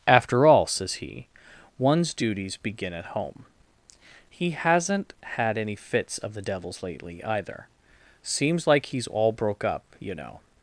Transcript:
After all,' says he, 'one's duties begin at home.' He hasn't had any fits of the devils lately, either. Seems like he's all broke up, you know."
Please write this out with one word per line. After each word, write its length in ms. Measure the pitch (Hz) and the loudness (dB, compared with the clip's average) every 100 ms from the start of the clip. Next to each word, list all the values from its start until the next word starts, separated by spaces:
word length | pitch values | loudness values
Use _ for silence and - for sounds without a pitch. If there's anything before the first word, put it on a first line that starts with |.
| - | 8
After 380 | 127 - 123 | 6 6 4
all,' 220 | 151 131 80 | 8 6 4
says 280 | - 92 | -4 -6
he, 320 | - - - - - - - - - | -8 -10 -12 -16 -20 -20 -20 -20 0
'one's 360 | 131 160 165 | 2 4 2
duties 440 | - 117 98 95 - | 0 -2 0 -6 -6
begin 360 | 110 107 95 | -8 -6 -8
at 120 | 85 | -8
home.' 400 | - 107 78 - - _ _ _ - _ - - _ | -6 -6 -6 -12 -20 _ _ _ -20 _ -20 -20 _
He 220 | - 175 | -6 -4
hasn't 640 | 156 165 175 170 196 - - | 0 4 4 2 -4 -4 -14
had 360 | - - 113 110 | -10 -2 0 0
any 180 | 107 | -4
fits 420 | 101 - 120 - - | -6 -2 -2 -2 -8
of 160 | 107 | -8
the 80 | 107 | -8
devils 400 | 98 95 90 - | -6 -6 -8 -8
lately, 420 | 92 78 87 85 | -10 -10 -12 -10
either. 440 | - 107 90 - - _ _ _ - _ | -4 -4 -4 -14 -18 _ _ _ -20 _
Seems 440 | - - 143 170 156 | -8 0 2 2 4
like 200 | 147 - | 4 2
he's 200 | 131 117 | -6 -4
all 240 | 107 110 | 2 2
broke 340 | 113 107 101 | 2 -2 0
up, 180 | 107 78 _ - | -2 -2 _ -12
you 160 | - | -10
know." 260 | 82 62 - _ _ | -8 -10 -16 _ _